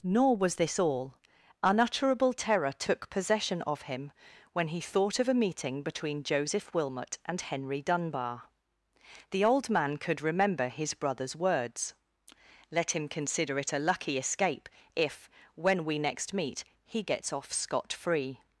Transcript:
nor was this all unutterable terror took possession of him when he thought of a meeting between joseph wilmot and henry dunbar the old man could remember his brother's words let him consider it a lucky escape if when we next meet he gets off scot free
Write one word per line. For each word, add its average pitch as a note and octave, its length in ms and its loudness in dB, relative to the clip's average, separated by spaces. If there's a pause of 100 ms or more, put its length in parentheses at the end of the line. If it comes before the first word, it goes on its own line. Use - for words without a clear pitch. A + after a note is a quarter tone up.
nor A#3+ 320 4
was F#3+ 200 2
this - 240 0
all C3+ 360 0 (460)
unutterable A#3+ 720 4
terror F#3 380 0
took - 400 -2
possession F#3+ 520 0
of D3 200 -4
him C#3 280 -8 (400)
when E3+ 180 -2
he E3+ 120 -4
thought G3 380 2
of B3 100 2
a C4 40 4
meeting D3+ 500 0
between D3 400 -4
joseph D3 500 0
wilmot C3+ 520 -2
and F3 160 -4
henry C#3 420 -4
dunbar D3 600 -2 (840)
the F#3+ 160 2
old B3+ 240 4
man D3+ 280 2
could D3+ 240 -2
remember D#3+ 480 2
his D3+ 260 -4
brother's C3+ 400 -2
words D#3 580 -2 (800)
let E3 240 0
him D3+ 140 -2
consider C#3+ 500 -2
it - 140 -4
a D3 120 -2
lucky D#3+ 320 0
escape D3 520 -2 (260)
if - 340 -2 (240)
when F3 320 2
we D3+ 140 0
next - 340 -4
meet F3+ 300 -4 (200)
he A3+ 200 -4
gets - 280 -2
off C#3 220 -6
scot - 400 -2
free C#3 460 -2 (220)